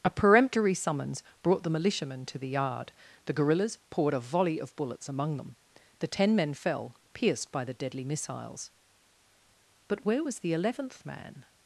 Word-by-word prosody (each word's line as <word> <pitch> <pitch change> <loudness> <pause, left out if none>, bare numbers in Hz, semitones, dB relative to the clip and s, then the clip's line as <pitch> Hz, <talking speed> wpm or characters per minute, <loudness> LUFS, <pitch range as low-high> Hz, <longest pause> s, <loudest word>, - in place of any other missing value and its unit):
A 185 - +5
peremptory 220 0 +7
summons 155 -6 -3 0.2
brought 185 +3 +4
the 170 - -3
militiamen 160 -6 -1
to 145 - -9
the 135 0 -7
yard. 135 -1 -2 0.3
The - - -2
Guerrillas 165 +9 +2
poured 150 -5 +2
a - - 0
volley 160 +7 +1
of - - -10
bullets 145 -6 -6
among 140 +2 -3
them. 135 - -11 0.4
The - - -2
ten 205 +2 +4
men 150 -6 +2
fell, 135 - -4 0.2
pierced - - 0
by 130 - -3
the 130 - -7
deadly 130 +1 -7
missiles. 150 +3 -6 1.2
But 205 -1 -3
where 230 +8 +2
was 275 -8 -4
the 170 -2 -1
eleventh 245 - -3
man? - - -14
160 Hz, 170 wpm, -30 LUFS, 140-205 Hz, 1.2 s, peremptory